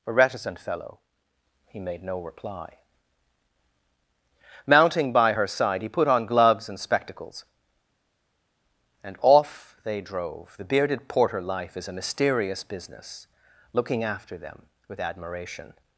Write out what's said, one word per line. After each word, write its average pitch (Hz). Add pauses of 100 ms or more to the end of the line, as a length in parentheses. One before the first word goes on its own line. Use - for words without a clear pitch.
A 120
reticent 113
fellow, - (680)
he -
made 90
no 92
reply. 87 (2000)
Mounting 147
by 117
her 104
side, 98
he 107
put 156
on 120
gloves 113
and 95
spectacles, - (1600)
and 95
off -
they 107
drove, 87
the 101
bearded 139
porter 104
life 90
is 90
a 92
mysterious 98
business - (460)
looking 117
after 98
them 76 (260)
with -
admiration. 87 (260)